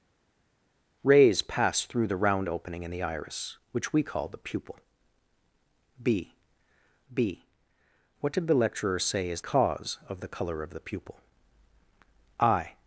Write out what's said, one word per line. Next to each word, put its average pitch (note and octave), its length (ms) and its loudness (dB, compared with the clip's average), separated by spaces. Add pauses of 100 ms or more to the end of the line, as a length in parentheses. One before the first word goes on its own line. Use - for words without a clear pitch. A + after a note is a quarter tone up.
(1040)
Rays C3+ 380 8
pass - 440 0
through A#2 220 0
the F#2+ 100 -2
round G2 320 0
opening E2+ 340 -6
in E2+ 80 -8
the F2+ 120 -6
iris, - 540 -8 (140)
which - 220 -4
we D3+ 100 2
call - 240 -6
the - 100 -12
pupil. - 400 -10 (1200)
B A2+ 340 -2 (760)
b. A2+ 340 -4 (760)
What C#3+ 100 -2
did E3+ 160 -2
the D#3+ 60 4
lecturer G#2+ 440 2
say F2+ 320 -2
is E2+ 120 -6
cause - 600 -2 (100)
of F#2+ 100 -8
the F#2+ 80 -12
color E2 360 -6
of D#2 80 -12
the E2 80 -12
pupil? - 420 -12 (1160)
I. G2 340 2 (140)